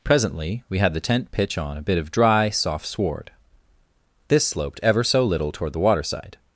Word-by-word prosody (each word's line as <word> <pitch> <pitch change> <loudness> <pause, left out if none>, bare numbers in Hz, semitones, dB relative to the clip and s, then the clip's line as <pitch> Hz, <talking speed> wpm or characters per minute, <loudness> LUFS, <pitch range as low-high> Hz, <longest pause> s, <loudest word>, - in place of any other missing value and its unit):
Presently 80 - 0
we 95 - -2
had 95 -4 +3
the 80 - -3
tent 120 +8 -1
pitch 100 -1 -2
on 75 -3 -6
a - - -10
bit 90 +4 0
of 80 -1 -5
dry, 110 -1 +4
soft 75 -6 -1
sward - - -4 1.0
this 150 0 +5
sloped 75 -2 -5
ever 110 +1 +3
so 130 +1 +3
little 80 -8 -1
toward - - -6
the - - -6
waterside. - - 0
95 Hz, 190 wpm, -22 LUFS, 80-115 Hz, 1.0 s, this